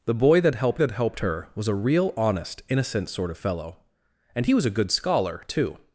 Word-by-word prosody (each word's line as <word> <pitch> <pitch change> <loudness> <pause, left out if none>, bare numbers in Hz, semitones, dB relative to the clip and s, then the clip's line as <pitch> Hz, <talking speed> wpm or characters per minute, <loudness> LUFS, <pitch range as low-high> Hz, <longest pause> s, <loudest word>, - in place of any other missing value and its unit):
The 115 - 0
boy 145 +9 +6
that 165 -6 +3
helped 125 +6 0
that 150 -7 +2
helped 110 +1 -2
her - - -3
was 105 +1 -5
a 105 - +1
real 150 - +2
honest, 105 -7 -2
innocent 130 -7 -1
sort 90 -3 -4
of 80 - -10
fellow, 85 -3 -6 0.6
and - - -2
he 260 - +4
was 245 - +3
a - - +2
good 105 -3 -1
scholar, - - +1
too. - - -2
115 Hz, 220 wpm, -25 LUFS, 100-135 Hz, 0.6 s, boy